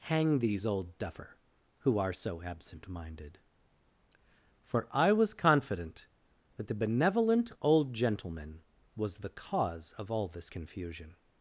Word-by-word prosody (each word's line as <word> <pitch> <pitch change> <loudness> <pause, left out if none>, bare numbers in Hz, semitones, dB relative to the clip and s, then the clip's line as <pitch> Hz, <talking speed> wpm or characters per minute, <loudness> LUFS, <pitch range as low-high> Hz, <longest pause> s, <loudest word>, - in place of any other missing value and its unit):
Hang 160 -3 +3
these 105 -4 0
old 95 -5 -3
duffer - - -10 0.4
who 130 -6 +2
are 95 -2 0
so 85 -1 -6
absent 90 +3 -11
minded! 80 -4 -12 1.2
For - - -2
I 165 +9 +5
was 215 0 +4
confident 105 - +2 0.5
that 110 - -9
the - - -3
benevolent 200 - +3
old 150 -4 +5
gentleman 85 -9 -3 0.3
was 105 -4 -4
the - - -9
cause 85 -1 -3
of 110 -2 -9
all 110 -3 -1
this 85 0 -8
confusion. 85 0 -10
105 Hz, 130 wpm, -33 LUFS, 85-145 Hz, 1.2 s, I